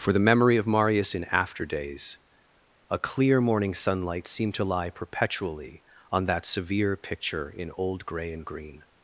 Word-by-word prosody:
For 100 - +2
the 100 - +3
memory 120 +3 +7
of 110 - 0
Marius 110 -2 +3
in 90 -3 -4
after - - 0
days, 70 -1 -5 0.7
a - - -1
clear 135 0 +3
morning 105 -6 +1
sunlight 90 -2 -1
seemed 110 -3 +2
to 105 - -1
lie 90 -2 -2
perpetually 75 -2 -5 0.3
on 95 0 0
that 90 -2 -1
severe 100 +1 +1
picture - - -5
in 90 -2 -10
old 95 +1 -5
gray 85 0 -7
and 80 -1 -11
green. 75 -1 -13
95 Hz, 165 wpm, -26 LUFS, 85-105 Hz, 0.7 s, memory